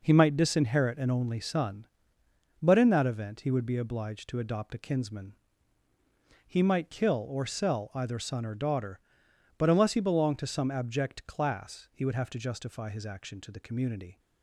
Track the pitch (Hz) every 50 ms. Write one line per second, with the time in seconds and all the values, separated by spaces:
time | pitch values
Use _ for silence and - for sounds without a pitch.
0 | - - 156 160 160 151 143 139 165 - - 165 143 110 120 151 135 120 120 127
1 | 131 127 127 123 123 117 113 110 - - - 165 131 101 98 104 110 _ _ _
2 | _ _ _ _ _ _ _ _ _ _ _ _ 156 165 185 220 247 240 196 151
3 | 131 127 113 107 107 101 110 - - 139 127 131 117 117 123 120 120 113 120 113
4 | 107 107 107 - - - - 120 117 110 117 107 107 _ - 110 - - 143 131
5 | 123 104 107 101 98 98 101 _ _ _ _ _ _ _ _ _ _ _ _ _
6 | _ _ _ _ _ _ _ _ _ _ - 180 185 190 190 180 160 _ - -
7 | 220 214 156 113 110 127 135 135 135 - - - 202 190 139 107 104 - - 135
8 | 127 113 120 110 - - 135 123 117 110 107 107 139 151 147 131 104 98 92 -
9 | _ _ _ _ _ _ _ _ _ _ _ _ 156 160 170 185 214 214 - 233
10 | 196 190 175 165 156 151 143 - 147 - - - 135 135 135 131 123 120 113 143
11 | 139 131 - - _ - - - 151 143 113 95 98 - - - - _ _ -
12 | 131 131 113 123 127 - - 120 110 127 113 - - 117 - - 110 107 101 110
13 | 101 107 98 95 - - 104 95 - - 98 113 - - 117 120 131 123 113 98
14 | 92 87 92 _ _ _ _ _